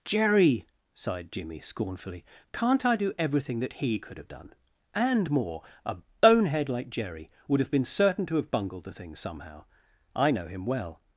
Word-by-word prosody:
"Jerry!" 205 - +5 0.3
sighed 90 -2 -6
Jimmy 80 -1 -8
scornfully. 90 0 -8 0.3
"Can't 255 +2 +2
I 240 -1 +5
do 200 -3 -1
everything 145 -7 -1
that 130 - -4
he 115 -6 -2
could - - -15
have - - -15
done? - - -17 0.4
And 230 -5 +2
more. 115 - -1 0.2
A - - -5 0.2
bonehead 185 -11 +7
like 125 0 -4
Jerry 90 -9 -7 0.2
would 140 -1 +3
have 135 - 0
been 140 -4 +2
certain 195 +5 +2
to 160 0 -3
have 150 - -1
bungled 95 -4 -3
the - - -11
thing 80 -4 -14
somehow. - - -11 0.5
I - - +4
know 85 - -3
him 95 0 -9
well. 120 - -4
135 Hz, 175 wpm, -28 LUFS, -, 0.5 s, bonehead